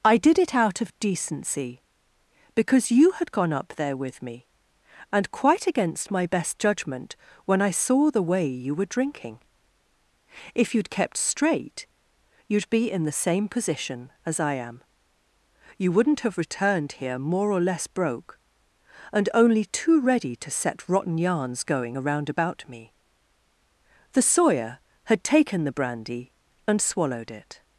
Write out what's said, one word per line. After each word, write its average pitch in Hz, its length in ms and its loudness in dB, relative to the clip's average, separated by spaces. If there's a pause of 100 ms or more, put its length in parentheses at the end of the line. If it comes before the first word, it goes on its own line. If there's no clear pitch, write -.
I 220 140 6
did 311 220 6
it 349 160 2
out 226 260 2
of - 160 -6
decency, 143 840 -4 (720)
because 233 340 4
you 285 220 8 (100)
had 339 100 -4
gone 175 220 0
up - 240 -6
there 143 180 -2
with 131 280 -8
me, 123 240 -12 (680)
and 202 160 2
quite - 380 2
against 196 420 -2
my 185 160 0
best 175 320 -4
judgment 147 580 -4 (300)
when 190 160 2
I 202 80 2
saw 269 400 2
the 226 140 0
way 175 240 0
you 127 260 -4
were 185 240 -4
drinking. 247 440 -6 (1120)
If - 180 2
you'd 208 160 0
kept - 280 -4
straight - 680 -2 (640)
you'd 208 240 0
be 226 200 0
in 165 120 -2
the 151 80 -2
same 185 360 0
position 131 640 -6 (140)
as 160 140 -4
I 147 160 0
am. 120 280 -10 (920)
You 185 140 0
wouldn't 240 300 2
have 208 160 -4
returned 175 560 -2
here 127 260 -6
more 180 320 0
or 185 100 0
less 180 240 -2
broke - 540 -6 (720)
and 208 200 0
only 226 320 6
too - 360 2
ready 240 360 0
to - 140 -12
set - 380 -4
rotten 175 280 0
yarns 156 460 -2
going 127 340 -2
around 143 320 -2
about 175 400 -4
me." 113 260 -20 (1200)
The 262 100 4
sawyer 135 560 2 (240)
had - 200 0
taken 254 400 2
the 139 120 -4
brandy 123 560 -6 (340)
and 214 160 2
swallowed 131 480 -4
it. - 320 -18 (180)